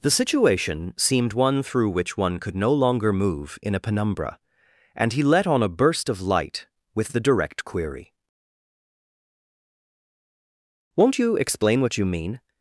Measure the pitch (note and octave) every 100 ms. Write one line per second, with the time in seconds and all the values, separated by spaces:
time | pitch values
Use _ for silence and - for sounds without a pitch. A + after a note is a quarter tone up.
0 | C#3+ - B3+ D4 G3 F#2 - D#2 F2 -
1 | - C3 A#2+ A2 C3 C#3 C3+ C3 A2 F2+
2 | F2 - F#2 F2+ - F#2 G#2+ D3 B2+ B2
3 | G#2+ F#2+ G2 D2+ C#2+ - G#2 F#2+ G#2+ G#2
4 | G#2+ F2+ D#2 - _ _ _ _ _ -
5 | A#2 B2 C#3+ E3+ F#3+ C#3 G#2 E2 C#3+ E3+
6 | - G2 F#2+ F#2 C#2+ - - _ _ A2
7 | A2 A#2 A2+ A#2 D2+ - - F#2+ D#2 C2+
8 | - _ _ _ _ _ _ _ _ _
9 | _ _ _ _ _ _ _ _ _ _
10 | _ _ _ _ _ _ _ _ _ -
11 | A#3 C4+ A#3 A3 - - G#2+ B2 B2 -
12 | F#2 F2 E2 A#2+ _ _